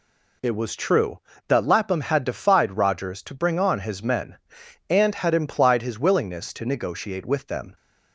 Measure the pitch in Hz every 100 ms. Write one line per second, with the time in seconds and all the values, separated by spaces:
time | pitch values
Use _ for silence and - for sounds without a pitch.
0 | _ _ _ _ 123 107 113 - - 170
1 | 85 - _ - _ 123 113 208 208 170
2 | 127 156 127 113 - 190 113 98 98 95
3 | 95 95 - 135 175 165 196 117 101 95
4 | 113 117 - - _ - - - _ 185
5 | 214 202 175 165 151 - 127 123 120 110
6 | 156 190 101 87 - - 117 135 92 85
7 | 101 95 90 135 - 78 57 - _ _
8 | _